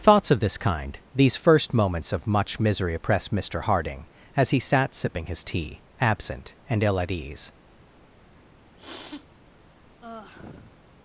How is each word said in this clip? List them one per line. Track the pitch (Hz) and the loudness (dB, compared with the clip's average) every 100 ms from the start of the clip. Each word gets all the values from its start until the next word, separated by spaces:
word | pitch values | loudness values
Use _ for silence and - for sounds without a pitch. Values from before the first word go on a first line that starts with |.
Thoughts | - 208 - | 8 6 4
of | 123 | 2
this | 101 - | 2 0
kind, | 104 78 69 - - | -2 -2 -6 -12 -8
these | 123 135 | 4 4
first | - 175 156 - | 4 4 4 4
moments | 117 101 85 - | 2 2 0 -2
of | 98 | -4
much | - 104 98 - | 0 0 0 0
misery, | 107 101 90 | 0 2 -2
oppressed | 82 - 101 - | -2 0 0 0
Mister | 101 - 82 | -2 -2 -4
Harding | - 95 78 67 - - - - | 0 0 0 -10 -16 -20 -6 0
as | 131 | 2
he | 135 | 2
sat | - 135 135 | 2 0 0
sipping | - 160 90 | -4 -4 -6
his | 78 85 | -6 -6
tea, | - 92 71 - - - | -4 -4 -6 -12 -20 -2
absent | 123 104 - - - - - | 0 0 -4 -8 -14 -20 -4
and | 110 | 0
ill | 104 95 | 2 0
at | 90 | -2
ease. | 87 - - - - _ - - - - - - - - - - - - - - 294 - - - - - _ - - 233 226 202 - - - - - _ - | -6 -8 -10 -12 -14 _ -20 -20 -20 -20 -20 -20 -20 -20 -20 -20 -20 -16 -14 -12 -16 -18 -20 -20 -20 -20 _ -20 -20 -18 -16 -18 -20 -20 -20 -20 -20 _ -20